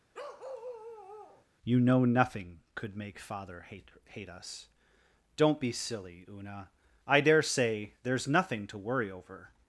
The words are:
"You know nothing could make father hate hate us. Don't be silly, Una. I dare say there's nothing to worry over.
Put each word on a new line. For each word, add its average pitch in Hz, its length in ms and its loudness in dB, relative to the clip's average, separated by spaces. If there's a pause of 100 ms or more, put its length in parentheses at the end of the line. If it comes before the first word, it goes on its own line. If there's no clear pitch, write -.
(1600)
"You 120 160 2
know 127 260 6
nothing 110 560 0 (140)
could 101 220 -8
make 101 220 -10
father 92 480 -10
hate 95 240 -16 (140)
hate 98 240 -14
us. - 400 -14 (680)
Don't 151 220 6
be 123 140 -2
silly, 90 560 -8
Una. 101 400 -12 (380)
I 143 140 8
dare 151 220 8
say 110 500 0 (100)
there's 127 240 0
nothing 135 400 0
to 107 120 -12
worry 110 300 -2
over. 92 420 -14 (180)